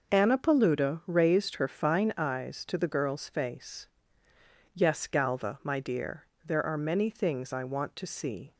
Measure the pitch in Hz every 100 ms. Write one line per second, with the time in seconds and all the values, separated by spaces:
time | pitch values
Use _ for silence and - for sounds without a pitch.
0 | _ 196 208 254 - 294 202 147 139 160
1 | - 170 165 185 - - 135 - 151 170
2 | 220 - 151 131 127 - - 175 165 143
3 | 143 139 - - 123 123 - - - _
4 | _ _ _ _ _ _ _ 175 170 151
5 | - 151 131 127 104 139 - 139 131 123
6 | - - _ _ 156 156 160 156 151 180
7 | 214 - 185 131 131 131 127 139 143 -
8 | 185 - 143 95 135